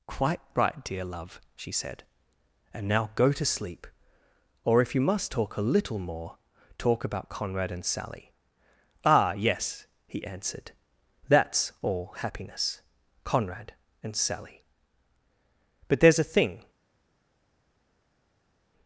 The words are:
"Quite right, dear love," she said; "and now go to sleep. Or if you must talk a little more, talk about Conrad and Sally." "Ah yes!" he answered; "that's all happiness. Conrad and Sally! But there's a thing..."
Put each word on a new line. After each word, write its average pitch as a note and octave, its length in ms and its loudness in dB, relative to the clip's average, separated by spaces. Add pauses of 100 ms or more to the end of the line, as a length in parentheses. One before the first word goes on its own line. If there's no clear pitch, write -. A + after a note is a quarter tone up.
"Quite D3+ 340 -2 (140)
right, A#2 280 0
dear F#2 220 -6
love," F2 340 -10 (160)
she - 160 -12
said; - 340 -6 (680)
"and G#2 140 -6
now G#2 260 2
go C3 180 4
to C#3+ 140 -2
sleep. F2+ 400 -6 (760)
Or A#2 180 6
if - 140 -2
you C3 60 4
must F#3+ 300 0
talk - 260 -2
a G#2 100 0
little C3+ 320 0
more, E2 400 -8 (400)
talk A#2+ 240 2
about G#2 260 -4
Conrad F#2+ 420 -4
and F2+ 140 -8
Sally." - 480 -6 (720)
"Ah A#2+ 280 6
yes!" G2+ 520 -2 (220)
he - 180 -8
answered; - 460 -10 (560)
"that's - 440 4 (120)
all F#2 340 -2
happiness. - 640 -8 (420)
Conrad G#2+ 520 -2 (260)
and G#2+ 140 -8
Sally! - 460 -6 (1300)
But C3+ 100 4
there's E3 200 8
a - 120 -2
thing..." G#2+ 320 0 (2250)